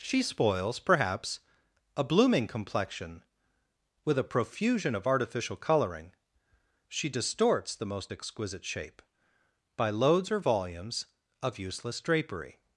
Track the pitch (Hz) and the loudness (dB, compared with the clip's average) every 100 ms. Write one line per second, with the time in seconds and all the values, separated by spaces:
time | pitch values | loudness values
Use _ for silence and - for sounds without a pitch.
0 | - 262 254 - 110 92 98 - - 170 | 0 0 0 2 2 4 -2 -2 4 4
1 | 98 95 - - _ _ _ _ _ - | 4 0 -6 -10 _ _ _ _ _ -4
2 | 135 165 262 190 110 113 98 107 95 - | 2 6 6 4 2 -4 -2 -2 -2 -6
3 | 85 82 _ _ _ _ _ _ _ _ | -10 -12 _ _ _ _ _ _ _ _
4 | - 135 - 131 110 - 220 240 160 104 | -2 0 2 0 0 -2 0 0 0 0
5 | 127 131 120 120 - 98 - 156 104 80 | 2 2 2 -4 -6 -6 2 2 2 -4
6 | 85 _ _ _ _ _ _ _ _ - | -14 _ _ _ _ _ _ _ _ -6
7 | 156 123 - - 233 135 - - 104 98 | -4 -2 -4 2 4 4 -2 -6 -4 -6
8 | - 95 - - 104 92 - 101 76 - | -8 -10 -10 -8 -8 -6 -8 -8 -10 -14
9 | _ _ _ _ _ _ _ - 110 104 | _ _ _ _ _ _ _ -2 -2 4
10 | 135 175 190 214 156 107 90 85 104 - | 4 4 2 -2 0 0 -2 -8 -8 -8
11 | - _ _ _ 131 110 95 - 117 - | -8 _ _ _ -6 -4 -8 -6 -8 -6
12 | - 160 - 87 65 _ _ | 0 0 0 -10 -10 _ _